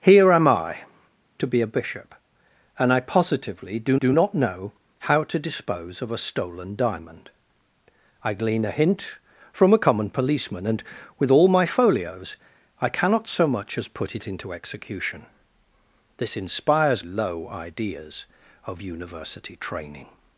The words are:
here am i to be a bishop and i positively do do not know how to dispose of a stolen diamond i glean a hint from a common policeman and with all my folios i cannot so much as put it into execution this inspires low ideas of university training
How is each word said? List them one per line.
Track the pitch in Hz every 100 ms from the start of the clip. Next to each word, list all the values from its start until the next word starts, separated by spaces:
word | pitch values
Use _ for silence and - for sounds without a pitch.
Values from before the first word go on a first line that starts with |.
here | 190 196 190
am | 170 151
i | 101 82 - - _ _ _ _ _
to | 131
be | 123
a | 113
bishop | 131 - - - - _ _ _ _ _ -
and | 127
i | 127
positively | - 185 170 143 - 90 95 110
do | 113
do | 131 127
not | 147 202
know | 180 113 92 98 _ _ _
how | - 147
to | 151 165
dispose | 156 - - 90 85 92
of | 113
a | 113
stolen | - - 90 87 90 104
diamond | 120 87 82 80 - _ _ _ _ _ _ _ _ _
i | 113
glean | 98 113 110 107
a |
hint | - 156 196 - - _ _ -
from | - 190
a | 220
common | 165 107 104
policeman | - 131 151 - 92 101
and | 110 - - - _
with | 131
all | 135 185
my | 185
folios | 170 - 240 120 87 90 92 - _ _ _ _
i | 123
cannot | - 185 220 -
so | - 160
much | 110 98 -
as | 104
put | - 101
it | 107 104
into | 95 98
execution | 87 - 104 - 95 - - - _ _ _ _ _ _ _ _ -
this | 120 113
inspires | 92 - - 151 151 117
low | 87 98 101 85 85
ideas | 101 85 85 107 76 78 - - _ _ _
of | - 90
university | 95 82 87 85 78 - - 87
training | - 82 76 73 67 _ _